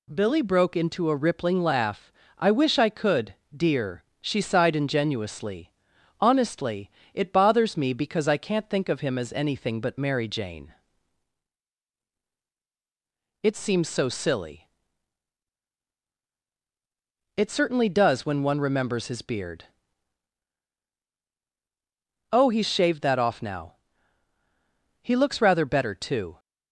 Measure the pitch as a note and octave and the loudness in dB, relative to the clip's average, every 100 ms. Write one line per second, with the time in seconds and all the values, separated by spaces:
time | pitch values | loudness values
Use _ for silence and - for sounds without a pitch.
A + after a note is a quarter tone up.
0 | - D3 G#3 D#4+ A3 F#3 F3+ E3+ E3 - | -8 0 0 2 2 2 2 0 -2 -2
1 | D#3+ D3 D#3 E3+ F3 F#3 E3+ C3+ A2 G2+ | -2 2 0 0 -2 0 0 0 0 -4
2 | _ _ _ _ F#3 G#3+ D4+ - A3 - | _ _ _ _ 2 4 2 2 0 2
3 | G#3+ D3+ A2 - _ C#3+ E3 C#3 G2+ F2 | 0 0 -2 -12 _ 0 2 2 -2 -8
4 | _ _ - G#3+ - F#3 E3+ D#3 C#3+ D3 | _ _ -4 -4 2 4 4 2 0 0
5 | D3+ B2+ G#2+ - A2 F#2 E2 _ _ _ | 0 -2 -6 -8 -10 -10 -16 _ _ _
6 | _ _ G#3+ C4 A#3+ - B2+ G#2 G2+ _ | _ _ 2 2 0 -4 -6 -6 -10 _
7 | _ - F#3 F#3+ G3+ A3+ A3 - C3 B2+ | _ -6 0 4 4 4 0 0 -2 -2
8 | D3 F3 D3 D3 - G#3+ G#3+ G3 F#3 C#3+ | -4 -2 0 -2 -2 -6 -2 -4 -2 -4
9 | C#3+ B2+ A#2+ - D3 C3 B2 A2+ A#2+ A#2 | -2 -4 -4 -4 -4 -2 -4 -4 -6 -4
10 | C#3 C3 A2 A2 F#2+ D#2+ C#2+ _ _ _ | -4 -2 -4 -6 -8 -12 -18 _ _ _
11 | _ _ _ _ _ _ _ _ _ _ | _ _ _ _ _ _ _ _ _ _
12 | _ _ _ _ _ _ _ _ _ _ | _ _ _ _ _ _ _ _ _ _
13 | _ _ _ _ G#3+ - - F3+ D#3+ - | _ _ _ _ -4 -2 -2 0 0 -2
14 | C3 - E3+ A#2+ D#2+ D2 _ _ _ _ | -2 -2 -2 -2 -6 -16 _ _ _ _
15 | _ _ _ _ _ _ _ _ _ _ | _ _ _ _ _ _ _ _ _ _
16 | _ _ _ _ _ _ _ _ _ _ | _ _ _ _ _ _ _ _ _ _
17 | _ _ _ - G#3 - D4 B3 A3+ E3+ | _ _ _ -4 -4 0 0 2 2 4
18 | F#3+ C3 - C#3+ C#3 C#3+ C#3+ C3+ B2+ A#2 | 4 2 -2 -2 0 0 0 0 -2 -4
19 | - A#2+ - A2 F2+ E2+ - _ _ _ | -6 -10 -6 -6 -6 -12 -18 _ _ _
20 | _ _ _ _ _ _ _ _ _ _ | _ _ _ _ _ _ _ _ _ _
21 | _ _ _ _ _ _ _ _ _ _ | _ _ _ _ _ _ _ _ _ _
22 | _ _ _ A#3 C4+ A3 G3+ - F3 D#3 | _ _ _ 4 4 2 0 2 2 2
23 | C#3+ B2+ A#2 - A2 F#2 E2 _ _ _ | 0 2 0 -2 -10 -10 -12 _ _ _
24 | _ _ _ _ _ _ _ _ _ _ | _ _ _ _ _ _ _ _ _ _
25 | - B3 C#4 - G#3 E3+ C#3+ C#3+ B2 G2 | -2 2 2 4 4 4 2 0 -2 -8
26 | - B2+ F2 D#2+ _ _ _ | -4 -4 -4 -12 _ _ _